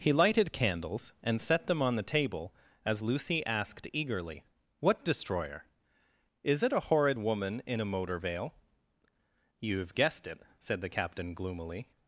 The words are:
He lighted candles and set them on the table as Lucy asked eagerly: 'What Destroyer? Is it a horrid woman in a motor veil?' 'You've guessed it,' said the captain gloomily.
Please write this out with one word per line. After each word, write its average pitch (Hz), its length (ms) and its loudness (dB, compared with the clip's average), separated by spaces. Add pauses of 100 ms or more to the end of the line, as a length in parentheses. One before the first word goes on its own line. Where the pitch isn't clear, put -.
He 151 120 4
lighted 190 380 6
candles 87 680 -2
and 113 180 0
set - 280 2
them 170 120 2
on 127 160 2
the 110 60 0
table 101 540 -2 (280)
as 110 200 0
Lucy 139 420 0
asked 107 480 -4
eagerly: 92 500 -4 (360)
'What 196 260 2
Destroyer? 82 600 -2 (760)
Is 147 200 2
it 247 100 2
a 226 60 2
horrid 143 400 4
woman 104 500 0
in 117 140 -2
a 107 40 0
motor 92 320 -2
veil?' 87 360 -4 (1040)
'You've 95 360 -2
guessed 147 300 0
it,' 82 160 -10 (160)
said 101 220 -2
the 92 100 -4
captain 87 440 -4
gloomily. 90 560 -6 (180)